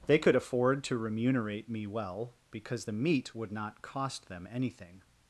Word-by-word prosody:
They 145 - +10
could 155 - +7
afford 130 +2 +4
to 130 -1 +1
remunerate 110 -1 0
me 110 -2 -4
well, 110 +2 -5 0.2
because 115 +2 -6
the 115 - -6
meat 125 +1 +2
would 115 -2 -7
not 105 0 -6
cost 135 -1 -5
them 90 -1 -11
anything. 100 -7 -5
115 Hz, 170 wpm, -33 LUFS, 105-130 Hz, 0.2 s, They